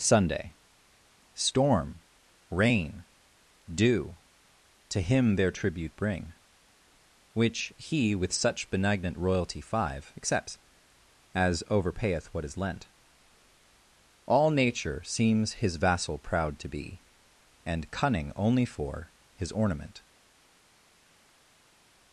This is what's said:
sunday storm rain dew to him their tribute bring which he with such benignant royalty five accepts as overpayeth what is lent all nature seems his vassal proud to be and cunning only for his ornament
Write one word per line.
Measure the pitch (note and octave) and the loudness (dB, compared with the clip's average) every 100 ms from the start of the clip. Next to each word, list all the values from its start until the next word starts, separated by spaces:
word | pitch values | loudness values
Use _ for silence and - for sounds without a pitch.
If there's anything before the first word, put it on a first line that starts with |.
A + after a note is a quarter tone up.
sunday | - A2+ F2 C#2+ - - _ _ _ _ _ _ _ | 6 4 4 -2 -6 -18 _ _ _ _ _ _ _
storm | - - C3 C#3+ G#2 C#2+ E2+ _ _ _ _ _ | -4 0 2 4 2 0 -12 _ _ _ _ _
rain | E2+ A#2 A2+ D2+ E2 - _ _ _ _ _ - | 2 4 4 0 -10 -20 _ _ _ _ _ -10
dew | E2 A#2 G#2+ D2+ E2+ _ _ _ _ _ _ _ | 2 4 4 -2 -12 _ _ _ _ _ _ _
to | G#2+ | -4
him | F2 C3 B2 | 2 4 4
their | F#2+ F#2 | 4 2
tribute | - G2+ E2+ D#2 | 2 -4 -2 -8
bring | - G#2 F#2 D#2+ - _ _ _ _ _ _ _ _ _ | -4 -4 -4 -10 -18 _ _ _ _ _ _ _ _ _
which | A2+ A2+ A2+ - - | 0 0 0 -10 -12
he | - D#3+ A2 | -4 0 2
with | G2+ F2+ | 2 -2
such | - A#2+ - - | 0 0 0 -4
benignant | F#2+ G2 G2+ F2 | 0 0 0 -2
royalty | D#2+ F2+ F#2 F2 D#2 | -2 0 0 -2 -8
five | - A2+ E2+ C#2 - - | -4 -2 -2 -6 -14 -10
accepts | - C3+ - - _ _ _ _ _ _ _ | -2 -2 -4 -18 _ _ _ _ _ _ _
as | F#2 F2+ E2+ - | 2 2 2 0
overpayeth | G#2+ F2 - A2 E2 - | 0 0 -2 -2 -2 -4
what | E2+ | -8
is | D2 F2+ | -8 -6
lent | F#2+ E2 - _ _ _ _ _ _ _ _ _ _ _ _ _ | -6 -6 -16 _ _ _ _ _ _ _ _ _ _ _ _ _
all | - B2 D#3 | 0 2 4
nature | D3 B2 - E2 C#2 | 4 2 0 -6 -6
seems | - - A2+ A2 G#2+ - | -8 0 2 4 0 -2
his | G2+ | -2
vassal | E2 F#2+ F2 - D2 | 2 2 2 -2 -8
proud | - F2 D#2 C#2+ | -2 -2 -2 -4
to | C#2+ | -10
be | D2 - F#2 _ _ _ _ _ _ | -10 -10 -14 _ _ _ _ _ _
and | F#2 E2 D#2 | -6 -6 -6
cunning | - C#3+ G2+ D2 | -2 0 0 -2
only | - G#2 B2+ | -2 2 2
for | A#2+ - C#2+ - E2 _ _ | 0 -2 -6 -8 -12 _ _
his | _ E2 | _ -6
ornament | G#2 G#2+ D2+ D2 - _ _ _ _ _ _ _ _ _ _ _ _ _ _ _ _ _ _ _ _ _ | -2 -2 -2 -8 -20 _ _ _ _ _ _ _ _ _ _ _ _ _ _ _ _ _ _ _ _ _